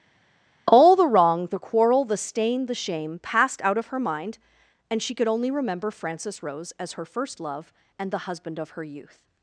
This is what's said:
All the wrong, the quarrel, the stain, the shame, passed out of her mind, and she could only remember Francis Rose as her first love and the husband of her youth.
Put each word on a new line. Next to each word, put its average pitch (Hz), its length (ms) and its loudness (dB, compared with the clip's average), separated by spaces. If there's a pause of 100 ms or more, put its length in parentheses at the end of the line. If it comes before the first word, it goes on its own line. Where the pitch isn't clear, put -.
(720)
All 311 240 10
the 359 120 4
wrong, 175 400 4
the 185 120 -6
quarrel, 233 460 2
the 208 120 -2
stain, 240 500 -4
the 240 80 -6
shame, 160 480 -8
passed - 400 -2
out 202 160 0
of 233 80 -8
her 262 120 -8
mind, 180 380 -6 (540)
and 226 100 -2
she 240 140 -8
could 240 120 0
only 233 220 -2
remember 214 400 -4
Francis 165 540 -10
Rose 151 360 -12
as 180 140 -10
her 165 140 -10
first - 340 -10
love 151 320 -10 (240)
and 196 140 -6
the 185 180 -6
husband 165 300 -10
of 156 120 -10
her 165 120 -12
youth. - 460 -18 (140)